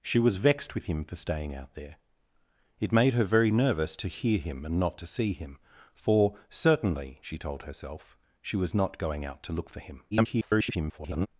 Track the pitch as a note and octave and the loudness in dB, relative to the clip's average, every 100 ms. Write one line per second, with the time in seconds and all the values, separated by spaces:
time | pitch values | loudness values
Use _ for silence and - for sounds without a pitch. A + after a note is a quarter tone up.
0 | - A#2+ A#2 F#2+ C3 C#3+ - - - D#2 | 0 2 4 4 2 2 -2 -6 -2 -4
1 | D#2 F2+ - D#2 D2+ C2+ C2+ - D2 D2 | -4 -6 -4 -4 -4 -8 -12 -12 -14 -16
2 | _ _ _ _ _ _ _ _ G2+ A2+ | _ _ _ _ _ _ _ _ 2 4
3 | C3 A#2+ F#2+ A2 A2+ A2 C3+ D#2+ D#2+ - | 4 4 4 4 6 4 2 0 -2 -4
4 | F#2+ - A#2 G#2 D#2 C2+ D2+ E2+ F2+ - | -8 -2 0 0 -2 -6 -2 0 0 -2
5 | E2+ - A2 F2+ C#2+ C#2 _ - - - | -6 -2 -2 -4 -10 -14 _ -20 -20 -6
6 | - G#2+ G#2 - _ - E3 D#3 G2+ D2 | 2 6 4 2 _ 2 4 4 2 -2
7 | C2+ C2+ - D#2+ D#2 C#2+ - D2 C#2 D#2 | -6 -14 -12 -8 -8 -8 -10 -12 -12 -12
8 | - _ _ _ - G2+ F2 G#2 F#2+ - | -16 _ _ _ -6 -2 0 0 0 -2
9 | E2 D2 C#2+ C2+ - D#2+ - - - C2+ | -4 -4 -6 -10 -6 -6 -6 -12 -14 -18
10 | _ A2 A2+ A#2+ - G#2+ - F2+ D#2 - | _ 0 2 0 2 2 2 -2 -4 -6
11 | D2+ D2 G2 | -8 -4 -4